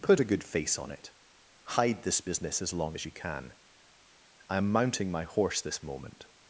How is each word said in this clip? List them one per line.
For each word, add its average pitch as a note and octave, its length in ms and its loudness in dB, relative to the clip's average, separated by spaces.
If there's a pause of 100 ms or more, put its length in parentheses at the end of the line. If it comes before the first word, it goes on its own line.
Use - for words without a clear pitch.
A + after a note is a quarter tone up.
Put F#3 200 8
a C3+ 60 4
good G2+ 200 2
face - 340 0
on C#2 120 -8
it. - 200 -14 (520)
Hide A#2+ 400 2
this - 180 0
business E2+ 420 -4
as F2+ 100 -4
long D#2+ 240 -2
as - 120 -8
you D#2+ 60 -8
can. C2 420 -8 (960)
I F#2+ 80 2
am G2+ 140 2
mounting A2+ 380 2
my E2 140 -2
horse F#2 380 0
this - 200 -8
moment. C#2 440 -10 (240)